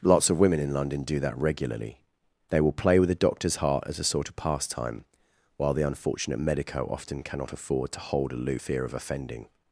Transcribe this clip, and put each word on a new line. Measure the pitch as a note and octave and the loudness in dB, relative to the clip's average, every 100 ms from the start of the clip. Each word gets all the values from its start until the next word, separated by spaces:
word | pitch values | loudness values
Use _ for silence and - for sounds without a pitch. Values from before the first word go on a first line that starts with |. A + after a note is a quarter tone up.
Lots | F#2 F2 - | 8 8 6
of | E2+ | 6
women | G2 D#2+ | 6 4
in | C#2+ | 0
London | C#2+ C#2+ C#2+ | 0 -2 -4
do | C2+ D2 | -2 -2
that | C#2 B1 | -2 0
regularly. | D2+ D2 B1+ A1 A1 - _ _ _ _ _ | 0 0 -4 -4 -8 -12 _ _ _ _ _
They | D#2 | 2
will | D2+ | 2
play | - F#2+ F#2 | 4 4 6
with | F2+ | 6
a | F2 | 4
doctor's | F#2+ - F2 - | 2 2 -2 0
heart | D2+ C#2 | 0 0
as | - - | -4 -4
a | |
sort | D#2 D2+ C#2+ | -2 -2 -4
of | |
pastime, | - D#2+ C#2+ - - A#1+ A1+ - _ _ _ _ - | -6 -4 -2 -4 -4 -6 -8 -16 _ _ _ _ -2
while | C#2+ | 0
the | C#2 D2 | 2 0
unfortunate | C#2 - - - B1 | -2 -4 -4 -4 -2
medico | D#2 D2 C#2+ C2+ - | -2 -2 -4 -6 -6
often | - - C#2 | -6 -8 -10
cannot | - C#2+ C2 | -8 -8 -8
afford | - - C2+ B1+ | -10 -2 -2 -2
to | - | -8
hold | - C#2+ C2 | -4 -2 -2
aloof | B1 B1+ B1+ | -4 -4 -4
fear | - C2 | -4 -4
of | B1+ B1+ | -4 -8
offending. | - C#2 B1 A#1 A1 _ _ | -6 -8 -8 -12 -14 _ _